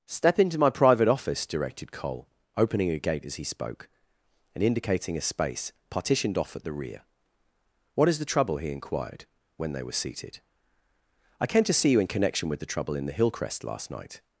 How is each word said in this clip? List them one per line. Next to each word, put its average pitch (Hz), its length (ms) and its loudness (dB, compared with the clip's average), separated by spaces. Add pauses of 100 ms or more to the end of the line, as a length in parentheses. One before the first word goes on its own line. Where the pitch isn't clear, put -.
"Step - 340 2
into 180 180 4
my 147 120 6
private 127 380 6
office," 110 380 0
directed 69 460 -6
Cole, 64 360 -8 (300)
opening 101 340 2
a 78 80 -2
gate 78 260 -2
as 71 100 -8
he 76 80 -10
spoke, - 460 -10 (640)
and 87 100 -2
indicating 104 540 0
a 78 40 -2
space - 500 -4 (180)
partitioned 98 480 0
off 80 180 -4
at - 80 -10
the 80 100 -6
rear. 62 300 -10 (920)
"What 156 140 4
is 156 100 -2
the 151 60 -4
trouble?" 113 320 0
he 76 140 -4
inquired, 69 540 -6 (320)
when 80 160 -4
they 67 100 -6
were 62 80 -8
seated. - 480 -6 (1000)
"I - 80 0
came 226 160 4
to - 100 2
see - 180 6
you 120 80 6
in 95 80 2
connection 98 420 0
with 73 100 -2
the - 120 -10
trouble 73 240 -4
in 71 100 -4
the 71 80 -4
Hillcrest 110 500 0
last 55 260 -8
night." - 320 -12 (180)